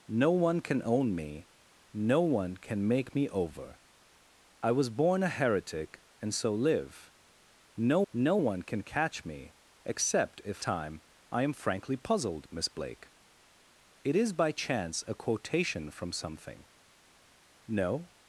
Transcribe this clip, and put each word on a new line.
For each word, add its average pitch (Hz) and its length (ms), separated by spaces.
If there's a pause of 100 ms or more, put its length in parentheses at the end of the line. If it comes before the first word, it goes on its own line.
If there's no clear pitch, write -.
No 123 240
one 170 300
can 135 220
own 117 320
me, 76 320 (460)
no 110 280
one 101 360
can 101 300
make 127 260
me 139 160
over. 67 500 (840)
I 117 80
was 127 180
born 170 340
a 180 60
heretic 95 760 (180)
and 107 120
so 110 200
live. 107 580 (640)
No 131 260 (100)
no 139 240
one 107 280
can 107 200
catch - 420
me 73 300 (300)
except - 600
if 101 180
time 80 420 (300)
I 120 120
am 147 100
frankly 101 420
puzzled, 113 560
Miss 82 160
Blake. 64 420 (920)
It 143 120
is 220 180
by 156 180
chance 98 560
a 110 60
quotation 113 800
from 87 200
something?" 78 540 (1000)
"No." 110 420 (200)